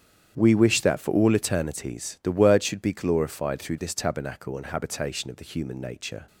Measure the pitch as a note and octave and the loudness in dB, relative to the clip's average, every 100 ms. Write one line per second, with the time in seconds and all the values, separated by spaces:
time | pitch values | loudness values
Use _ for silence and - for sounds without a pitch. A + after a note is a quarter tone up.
0 | _ _ _ - A2+ A2 A2+ - F#2+ C#2+ | _ _ _ 4 6 8 6 4 2 0
1 | - - A2 G#2+ - F#2 D#2 - C2+ A#1+ | 0 4 4 4 0 -2 -2 -6 -10 -8
2 | - - F#2 F2+ G#2 G#2 - G2+ G#2 F#2 | -12 -6 -4 4 6 6 2 -4 -4 -2
3 | F2+ E2 D2+ - C#2+ C2+ - E2 F2 - | 0 0 0 -4 -6 -6 -6 -8 -6 -4
4 | F2 D2 C#2 - - C2+ C#2 E2 - - | -4 -4 -10 -10 -10 -10 -8 -8 -8 -6
5 | C#2+ C2 - B1 - E2 C#2 B1+ B1+ A#1+ | -6 -6 -10 -14 -10 -8 -6 -8 -10 -10
6 | - G#1+ - _ | -12 -12 -16 _